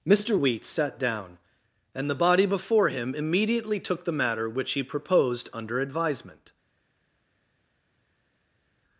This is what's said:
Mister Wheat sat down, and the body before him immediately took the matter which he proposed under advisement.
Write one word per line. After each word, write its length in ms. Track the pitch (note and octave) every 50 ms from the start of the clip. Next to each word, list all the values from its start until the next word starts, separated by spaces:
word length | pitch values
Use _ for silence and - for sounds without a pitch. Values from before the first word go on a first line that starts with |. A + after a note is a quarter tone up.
| _
Mister 320 | D3+ G3 G3+ G#3+ - A3
Wheat 300 | F3+ C#3+ C3 A#2 G#2+ -
sat 340 | - - - D3+ C#3 -
down, 420 | A#2+ B2+ A#2+ A2+ G#2+ G2 F2+ F2+ - _ _ _ _ _ _ _ _ _ _ _
and 160 | B2+ C#3+ C#3+
the 60 | C#3+
body 300 | C3 E3+ F3 F3+ F#3 G3+
before 420 | F#3 G3 F#3 - - A3+ G#3+ G3
him 260 | D3+ C3 C3 A#2+ B2+ C3
immediately 680 | D3+ D3+ D#3 E3 G3 G#3+ G#3+ A#3 A#3 G#3+ G#3+ G#3+ G3
took 260 | - - F3+ - -
the 80 | F3+
matter 380 | D#3+ C#3+ C3 A#2+ A2+ A2 A2+ A2+
which 240 | A2+ C3 B2+ - -
he 100 | C#3 C3
proposed 680 | - - C#3+ - - F#3 F3 C#3+ B2 A#2+ A#2 - - -
under 260 | A#2 A2 G#2+ A#2 B2+
advisement. 720 | C3+ C#3 C3 E3 E3 D#3+ C#3 - - F#2 D#2+ D#2 _ - _ _ _ _ _ _ _ _ _ _ _ _ _ _ _ _ _ _ _ _ _ _ _ _ _ _ _ _ _ _ _ _ _ _ _ _ _ _ _ _ _ _ _ _ _ _ _ _ _